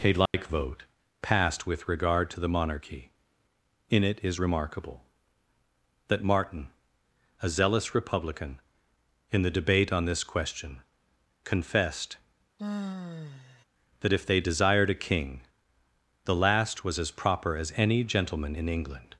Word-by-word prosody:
A 100 -3 +6
like 95 +1 +2
vote - - -4 0.4
passed - - +2
with - - -4
regard 85 0 +1
to - - -10
the 85 0 -1
monarchy; 80 -3 -4 0.8
in 110 -3 +5
it 100 +2 0
is 90 -2 -2
remarkable, 75 -7 -3 1.0
that 105 0 +1
Martin, 95 -7 0 0.7
a 90 - 0
zealous 95 +5 +2
republican, 65 -1 -3 0.7
in 95 - +3
the 90 - +1
debate 95 +2 +3
on 90 -2 +1
this 85 -2 0
question, 65 -1 -5 0.6
confessed, - - -1 1.8
that - - +1
if - - +2
they 95 -1 +4
desired 95 +4 +4
a 95 - +1
king, 65 -8 -2 0.8
the 95 - +1
last 105 +5 +3
was 90 -2 -2
as 80 -3 -2
proper 85 -2 -1
as 80 0 -5
any 115 +2 +4
gentleman 90 -9 -1
in 80 +1 -4
England. 70 -7 -6
90 Hz, 130 wpm, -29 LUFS, 80-100 Hz, 1.8 s, A